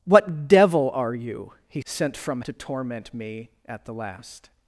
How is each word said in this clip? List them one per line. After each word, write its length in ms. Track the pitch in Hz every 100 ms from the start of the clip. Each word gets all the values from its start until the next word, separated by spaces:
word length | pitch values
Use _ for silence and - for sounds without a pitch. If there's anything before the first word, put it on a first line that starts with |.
"What 420 | - 202 202 156 143
devil 440 | 190 196 165 131
are 240 | 131 117
you," 380 | 120 117 104 95 _ _
he 140 | 151
"sent 320 | - - 151 -
from 240 | - 127
to 100 | 117
torment 640 | - - 131 127 117 -
me 360 | 120 110 110 117 _ -
at 180 | 110
the 80 | -
last?" 580 | 113 107 92 - - _ _